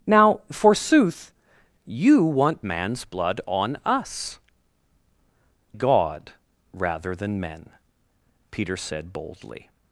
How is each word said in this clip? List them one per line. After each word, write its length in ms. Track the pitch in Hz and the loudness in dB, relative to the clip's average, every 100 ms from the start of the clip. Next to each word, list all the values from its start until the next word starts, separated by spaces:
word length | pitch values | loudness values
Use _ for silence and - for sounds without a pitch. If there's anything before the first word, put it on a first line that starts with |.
Now, 360 | - 214 214 202 _ | 4 6 6 2 _
forsooth, 800 | - 208 208 - 311 190 - - _ _ _ _ _ | 2 4 4 4 4 4 -2 -20 _ _ _ _ _
you 380 | - 113 233 294 | -14 0 4 6
want 400 | 160 139 143 160 | 4 2 2 0
man's 400 | 101 85 95 123 | -4 -4 -4 -6
blood 360 | - 92 87 104 - | -8 -4 -2 -2 -4
on 320 | 95 104 - - | -2 -2 -4 -2
us."" 540 | 262 - - - - _ _ _ _ _ _ _ _ _ _ _ _ _ | -2 -4 -12 -12 -14 _ _ _ _ _ _ _ _ _ _ _ _ _
God 600 | 104 127 120 80 73 - _ _ _ _ | -4 2 2 2 -6 -16 _ _ _ _
rather 420 | 92 90 82 92 | -6 -4 -4 -8
than 260 | 87 104 101 | -6 -6 -4
men," 280 | 85 80 82 _ _ _ _ _ _ _ _ | -6 -12 -20 _ _ _ _ _ _ _ _
Peter 260 | - 90 92 | -8 -6 -6
said 360 | - 78 82 | -8 -10 -10
boldly. 560 | 85 78 - - 57 _ _ _ | -12 -12 -16 -18 -18 _ _ _